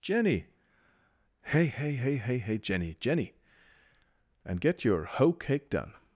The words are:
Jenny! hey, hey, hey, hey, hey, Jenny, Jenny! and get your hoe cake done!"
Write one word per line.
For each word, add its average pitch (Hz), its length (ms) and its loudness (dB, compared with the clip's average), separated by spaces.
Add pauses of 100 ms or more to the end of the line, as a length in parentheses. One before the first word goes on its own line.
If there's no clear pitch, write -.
Jenny! 185 460 2 (920)
hey, 165 260 2
hey, 143 260 -4
hey, 135 220 -2
hey, 123 240 -2
hey, 110 180 -4
Jenny, 87 420 -4
Jenny! 135 360 0 (1080)
and 90 160 -4
get 165 240 0
your 90 200 4
hoe 165 300 2
cake 147 360 -4
done!" - 240 -4 (220)